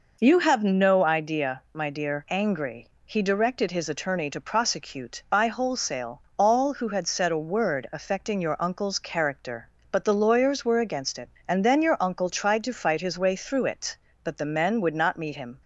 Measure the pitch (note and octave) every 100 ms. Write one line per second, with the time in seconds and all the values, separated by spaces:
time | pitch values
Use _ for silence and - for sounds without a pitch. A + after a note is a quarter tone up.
0 | _ _ A#3+ F4 D#4 B3+ G#3 F#3+ F#3+ F#3+
1 | D#3+ D#3+ D#3 D#3 C3+ C3+ _ D#3 D3+ D3
2 | D3 D3 - F#3 G#3+ E3+ C#3 A#2 - _
3 | _ G#3+ G3 G3 A3+ B3+ G3 F3+ D#3 D3
4 | F#3+ F#3 D3 D#3 - A3 A#3 D#3 - C#3
5 | A#2+ - _ G3 A3+ G#3+ B3+ B3+ - C3+
6 | A#2+ B2+ _ - G#3 A#3+ C#4 C4 A3+ G3+
7 | E3+ - F3 D#3+ D#3+ G#3 G#3+ C#3 - D3+
8 | - G3 - G3+ E3 D3 F3 F#3 G3+ G3
9 | - E3+ D3+ C#3 - A#2 - _ _ F#3+
10 | A3 G#3 G#3+ A#3+ C4+ C#4 A#3 A#3 A3+ D3
11 | C3+ - B2 _ - F#3 G#3+ C#4+ D#4+ D4+
12 | F#3 F3+ F3+ - G3+ A3 A3 A#3 E3 D#3
13 | F3+ E3+ F#3+ F#3+ - C4+ E3 - - -
14 | _ _ - D#3 D3 D#3 F3 A#3 E3+ D#3
15 | E3 - D#3 D3 A#2+ C3